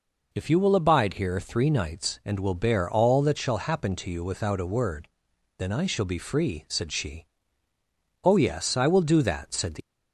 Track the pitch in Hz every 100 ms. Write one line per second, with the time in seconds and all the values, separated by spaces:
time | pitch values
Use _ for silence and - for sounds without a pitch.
0 | _ _ _ - - 165 196 196 160 151
1 | 104 - 92 92 - 117 143 143 80 82
2 | - - - 101 95 90 113 107 87 110
3 | 117 135 147 143 - 107 - 160 101 92
4 | - 85 90 87 104 98 90 110 113 78
5 | - _ _ _ _ - 92 113 190 -
6 | 92 87 - 143 165 80 _ - 80 -
7 | 73 78 _ _ _ _ _ _ _ _
8 | _ _ 180 202 107 85 - 127 135 190
9 | 151 160 110 76 - - 90 76 - _
10 | _